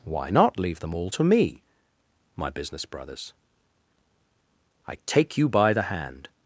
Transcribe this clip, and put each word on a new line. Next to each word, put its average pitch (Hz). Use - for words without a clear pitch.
"Why 76
not 135
leave 90
them 80
all 87
to -
me?" 185
My 76
business 73
brothers? 67
I -
take -
you 147
by 107
the 104
hand! 69